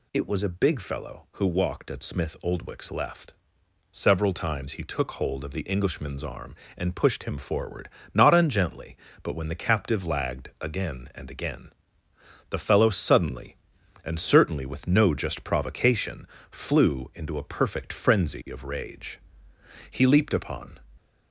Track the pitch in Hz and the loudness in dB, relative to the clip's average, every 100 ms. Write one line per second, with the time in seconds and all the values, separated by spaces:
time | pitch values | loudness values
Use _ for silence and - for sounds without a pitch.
0 | _ 98 95 98 98 87 143 131 - 57 | _ -4 -2 -2 -2 2 0 0 -6 -8
1 | 52 53 _ - 95 85 82 69 - 65 | -8 -14 _ 0 0 2 0 -2 -10 -6
2 | - 90 80 - 87 90 - - - 73 | -4 -2 -4 -4 -4 -2 -4 -10 -8 -6
3 | 71 - - _ _ _ _ _ _ - | -6 -10 -20 _ _ _ _ _ _ 0
4 | 107 92 101 87 82 71 67 - 78 - | 4 4 2 0 -2 -4 -6 -8 -8 -4
5 | 139 - 71 67 71 76 - 98 98 - | -4 -2 -4 -2 -6 -6 -2 0 0 -2
6 | 71 69 71 58 58 - - - 90 - | -6 -6 -8 -10 -14 -16 -20 -4 -4 2
7 | 139 - - 71 - 73 55 - - - | 2 2 -4 -8 -4 -4 -4 -10 -16 -20
8 | - 110 131 170 165 104 90 - - - | -4 6 6 8 4 2 0 -4 -16 -18
9 | - - - 73 78 82 - 107 - 107 | -20 -10 -6 -4 -6 -4 0 -2 0 -2
10 | 85 73 65 64 - _ 78 78 90 65 | 0 -2 -2 -8 -14 _ -6 -4 -4 -6
11 | 65 - 67 69 80 55 - _ _ _ | -12 -12 -12 -8 -8 -8 -16 _ _ _
12 | _ _ - - _ 87 - 104 110 - | _ _ -20 -20 _ -6 4 6 6 4
13 | - 131 80 60 55 - _ _ _ - | 4 4 4 -4 -12 -20 _ _ _ -12
14 | - 78 - 151 - 76 67 69 - 98 | -6 0 6 6 6 -2 -4 -6 2 4
15 | 101 73 73 - - 80 67 - - 110 | 4 2 -2 -4 -2 -2 -2 0 2 2
16 | - 55 - - - - - 151 101 67 | -4 -10 -16 -20 -18 -12 0 4 4 2
17 | 64 - 78 76 69 - 123 - - - | -8 -8 -6 -6 -6 -2 -2 -2 -8 -2
18 | - 107 82 60 65 65 69 71 55 - | 2 4 2 -2 -8 -10 -6 -6 -8 -12
19 | - - - - - _ - - - - | -14 -14 -20 -20 -20 _ -20 -20 -18 0
20 | 127 143 147 95 - 60 - - - - | 4 4 4 -4 -2 -10 -10 -18 -20 -20
21 | _ _ _ | _ _ _